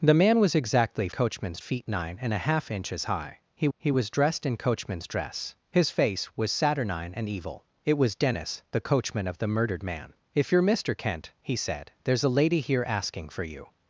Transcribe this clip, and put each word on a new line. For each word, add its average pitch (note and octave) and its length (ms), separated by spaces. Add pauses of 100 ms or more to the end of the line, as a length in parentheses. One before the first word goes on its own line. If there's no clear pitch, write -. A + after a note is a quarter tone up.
The D3+ 120
man G#3 240
was G3+ 160
exactly A#2 540
coachman's G#2 520
feet B2+ 240
nine F2+ 340
and A#2+ 140
a G2+ 40
half D3 340
inches F#2+ 320
high. E2+ 340 (160)
He D3 220
he D3 140
was B2+ 180
dressed D3 380
in A#2+ 100
coachman's G#2 500
dress. - 480 (160)
His F3 200
face A2+ 440
was A2 160
saturnine G#2 640
and A2 140
evil. E2+ 360 (200)
It D3+ 140
was B2 160
Dennis, G#2+ 560
the A#2 100
coachman A2+ 460
of F2+ 100
the A2 100
murdered G#2+ 360
man. D#2 320 (200)
"If C#3+ 160
you're F3+ 120
Mister F#3+ 320
Kent," E2+ 380 (100)
he B2+ 140
said, - 340 (140)
"there's B2+ 200
a B2+ 100
lady D#3 260
here B2+ 260
asking F#2+ 420
for F2+ 160
you." D2 220 (240)